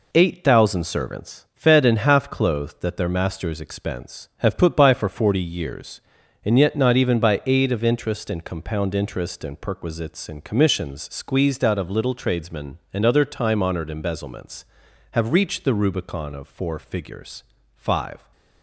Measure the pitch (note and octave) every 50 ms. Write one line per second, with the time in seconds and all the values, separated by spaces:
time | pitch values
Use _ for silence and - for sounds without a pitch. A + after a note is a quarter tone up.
0 | _ _ - E3 F3+ F#3 - - - C#3 B2 A2+ A2 G2+ - F2+ D#2+ - - D2+
1 | C2 A1 - - - - - - _ _ _ _ - D#3+ D#3 D3+ C3 B2 A2+ G#2
2 | G2+ C#3+ C#3+ C#3 - - - - A#2 F2+ D2+ D2 D2 E2 - _ - F2 - -
3 | F2+ F2 F2+ F2+ F#2 F#2+ - - - E2 D#2+ D#2 D#2 - - - - D#2+ C2+ B1
4 | - - - - - _ _ _ - A2 - - F3 E3+ - - C#3+ C3+ B2+ -
5 | A2 F#2 - - A2+ G#2 G2 F#2 F2+ E2+ E2+ F2 E2 C2+ A1 G1+ - - - -
6 | _ _ _ _ _ _ _ _ _ G#2+ A#2 B2+ D3 D3 - D3 C3+ B2 B2 B2+
7 | C3 B2 B2 A#2 A2+ A2 G#2 F#2+ - C3 C3+ C3 C3+ B2+ B2+ G#2 A#2 A#2 A#2+ A#2
8 | - A2+ G#2 - - - F#2+ E2 - - F2+ D#2+ - - A2 G#2 G2+ G2 F#2 G2
9 | G2+ G2 - G2 F2 F2 - - - D2 C#2+ - - - F#2+ _ - E2+ D#2+ D#2+
10 | E2 D#2 _ - - - D#2 D2 - - G2+ A#2+ D#3 D3+ - - F#2 C#2 C#2 C#2
11 | - - - - - - C3+ C3+ C#3 C#3+ C3 - - A2+ G#2 G2 F2+ F2 G2 A2
12 | A2 B2+ B2+ - - A2+ F2+ E2+ D#2+ F2 E2+ D#2 D2 C#2 C#2 - _ _ - G2+
13 | G#2+ A#2 B2 D3 C#3+ C#3+ - - B2+ A2 A2 G#2 F#2 F#2 F2+ E2+ D#2+ D2+ D#2 D#2
14 | D#2 F2 E2 D2+ D2+ C2+ B1 G#1+ G1+ - - - - _ _ _ _ _ _ _
15 | _ _ - B2 A2 A2+ C#3 G3 G3+ - - - - C3+ A#2 G#2 G#2 G2 F2+ F#2+
16 | - - - E2+ D2+ C#2+ C#2+ C#2+ C#2 _ _ - F#2+ E2+ D#2+ D2+ - _ - F#2
17 | D#2+ - G#1 G1+ - - - - _ _ _ _ _ _ _ _ _ - F#2 D#2
18 | A#1+ G1+ - - _ _ _ _ _ _ _ _